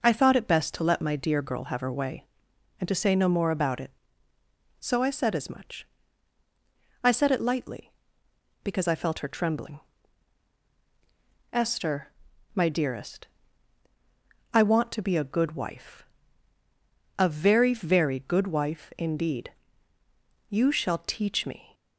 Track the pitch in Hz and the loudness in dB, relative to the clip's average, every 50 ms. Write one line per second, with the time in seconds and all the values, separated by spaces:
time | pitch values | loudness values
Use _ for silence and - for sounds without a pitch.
0 | - 233 226 - 269 262 254 254 208 - 170 160 156 - - - 165 165 170 - | 4 2 4 6 4 4 4 4 2 2 2 2 2 -2 -6 0 2 2 2 2
1 | 156 151 147 143 - 160 151 147 139 - 131 123 - - 135 123 131 131 123 135 | 0 -2 -2 -2 0 0 0 0 0 -2 -6 -6 -4 -6 -6 -4 -4 -4 -4 -4
2 | 135 131 131 - - _ _ _ _ _ _ _ _ _ _ _ 180 - 190 - | -4 -6 -6 -10 -16 _ _ _ _ _ _ _ _ _ _ _ -4 -4 -2 0
3 | - 202 190 190 190 180 175 170 170 160 160 147 151 135 127 - 131 - _ _ | 2 2 2 4 2 2 2 2 2 0 0 0 0 -2 -2 -4 -8 -12 _ _
4 | _ _ _ _ _ _ _ _ _ _ _ _ _ _ _ _ - - 254 240 | _ _ _ _ _ _ _ _ _ _ _ _ _ _ _ _ -4 -2 0 0
5 | 254 277 269 - - 220 185 151 - - - - - _ - - - _ _ _ | 0 0 -2 0 -2 0 0 -2 -6 -6 -14 -14 -14 _ -16 -18 -18 _ _ _
6 | _ _ _ _ _ _ _ _ _ _ _ _ _ _ _ _ _ _ _ _ | _ _ _ _ _ _ _ _ _ _ _ _ _ _ _ _ _ _ _ _
7 | - 247 233 - 285 277 277 - - 240 254 254 - - - - _ _ _ _ | 2 2 4 4 2 2 2 2 0 -2 -2 -4 -6 -8 -12 -14 _ _ _ _
8 | _ _ _ _ _ _ _ _ _ _ _ _ _ 202 - - 135 175 165 - | _ _ _ _ _ _ _ _ _ _ _ _ _ -4 -4 -2 0 0 -2 0
9 | - 170 160 - - 151 - - 180 165 160 143 113 - 143 147 _ _ _ _ | -2 -4 -4 -4 -6 -8 -6 -4 -2 -2 -2 -4 -6 -12 -14 -18 _ _ _ _
10 | _ _ _ _ _ _ _ _ _ _ _ _ _ _ _ _ _ _ _ _ | _ _ _ _ _ _ _ _ _ _ _ _ _ _ _ _ _ _ _ _
11 | _ _ _ _ _ _ _ _ _ _ - 240 233 233 - - - 160 147 143 | _ _ _ _ _ _ _ _ _ _ -2 -2 -2 0 -2 -4 -2 -2 -2 -4
12 | - - _ _ - - _ _ _ _ - 202 175 165 151 170 151 135 123 107 | -6 -14 _ _ -20 -20 _ _ _ _ -2 0 0 2 2 0 0 0 -2 -6
13 | - - - - - _ _ _ _ _ _ _ _ _ _ _ _ _ _ _ | -10 -12 -16 -18 -20 _ _ _ _ _ _ _ _ _ _ _ _ _ _ _
14 | _ _ _ _ _ _ _ _ _ _ - 226 220 202 220 226 - - - - | _ _ _ _ _ _ _ _ _ _ 4 4 6 6 4 2 2 0 -4 -4
15 | 180 196 180 156 143 135 - 170 165 156 156 160 113 - - - - - - - | -2 0 0 0 0 -2 0 0 0 0 -2 -6 -6 -6 -8 -12 -18 -20 -20 -20
16 | - _ _ _ _ _ _ _ _ _ _ _ _ _ _ _ _ _ _ _ | -20 _ _ _ _ _ _ _ _ _ _ _ _ _ _ _ _ _ _ _
17 | _ _ _ - 190 175 151 151 156 202 208 233 247 247 247 226 - 156 180 180 | _ _ _ 0 0 0 0 2 4 4 6 6 4 2 2 -2 0 2 4 4
18 | 160 139 131 135 - - 175 185 190 190 160 151 147 147 160 - - - - - | 4 2 0 -4 -4 0 0 0 0 0 0 0 0 -2 -4 -8 -12 -20 -8 -6
19 | 165 160 156 151 165 165 143 117 - - _ _ _ _ _ _ _ _ _ _ | -4 -4 -2 -2 -2 -2 -2 -4 -6 -12 _ _ _ _ _ _ _ _ _ _
20 | _ _ _ _ _ _ _ _ _ _ 202 208 247 277 285 - - 190 170 170 | _ _ _ _ _ _ _ _ _ _ 0 2 2 2 2 0 0 -2 -2 -2
21 | _ - - - 214 202 - - - - - - - - _ _ _ _ _ | _ -8 -6 -4 -4 -2 -2 -4 -6 -6 -10 -10 -16 -20 _ _ _ _ _